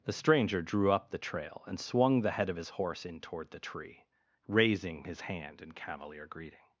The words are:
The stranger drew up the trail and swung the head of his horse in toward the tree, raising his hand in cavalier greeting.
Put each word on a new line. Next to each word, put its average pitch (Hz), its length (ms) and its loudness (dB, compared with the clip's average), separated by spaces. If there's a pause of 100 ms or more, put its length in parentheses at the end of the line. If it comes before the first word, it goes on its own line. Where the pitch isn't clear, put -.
The 104 100 -4
stranger 107 500 4
drew 98 280 4
up 98 200 2
the - 80 -6
trail - 480 -8
and 101 120 -6
swung 127 420 4
the 104 100 2
head 98 180 0
of 90 60 -4
his 85 140 -8
horse 87 360 -4
in 85 140 -10
toward 80 320 -10
the 82 80 -14
tree, - 460 -12 (420)
raising 95 560 2
his 82 180 -8
hand 76 400 -8
in 80 120 -14
cavalier 76 520 -10
greeting. 80 400 -14 (140)